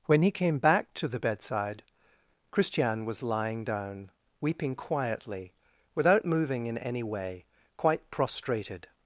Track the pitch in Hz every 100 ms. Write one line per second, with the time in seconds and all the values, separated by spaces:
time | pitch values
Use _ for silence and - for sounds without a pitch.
0 | - 151 185 - 180 147 156 180 - -
1 | 135 117 120 107 - 107 104 107 _ _
2 | _ _ _ _ _ - 185 - 120 110
3 | 110 104 117 110 110 113 110 104 98 98
4 | 98 _ _ _ 147 160 143 131 - 151
5 | 123 110 120 98 92 _ _ _ _ -
6 | 156 208 175 160 151 127 117 113 123 123
7 | 113 104 92 92 _ _ _ - 160 160
8 | _ - 131 - - 113 98 92 - _